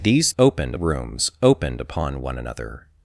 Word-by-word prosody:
These 135 +9 +4
opened 75 - +3
rooms 70 -5 -2
opened 75 - +3
upon 70 +1 -6
one 65 -1 -7
another. 60 +5 -12
70 Hz, 140 wpm, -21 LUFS, -, -, These